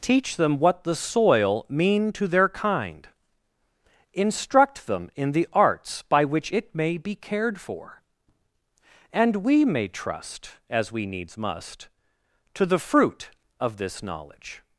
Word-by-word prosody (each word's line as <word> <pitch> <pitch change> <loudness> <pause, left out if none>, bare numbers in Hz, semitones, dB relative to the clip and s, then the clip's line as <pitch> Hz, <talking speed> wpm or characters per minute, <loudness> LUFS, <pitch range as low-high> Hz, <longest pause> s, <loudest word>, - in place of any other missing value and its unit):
Teach 260 +1 +1
them 150 -3 +2
what 180 +4 +3
the 170 0 -2
soil 115 - +2
mean 200 +9 +2
to 200 +1 -3
their 190 +1 +5
kind, 175 - -4 1.1
instruct 265 +8 +2
them 85 -2 -5
in 140 0 -3
the 170 +1 +1
arts 205 0 +2
by 145 -2 +4
which 150 +2 -2
it 215 0 -4
may 160 +2 -1
be 205 +5 -8
cared 210 +1 -4
for, - - -13 1.1
and 225 -1 +3
we 280 +9 +4
may 120 - 0
trust, 90 - -10 0.2
as 115 -1 -2
we 110 -2 -5
needs 95 -1 -10
must, 100 -6 -8 0.7
to 195 - +1
the 185 -1 +2
fruit 295 - +1 0.3
of 120 -4 -3
this 95 +1 -7
knowledge. 80 -7 -12
170 Hz, 140 wpm, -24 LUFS, -, 1.1 s, their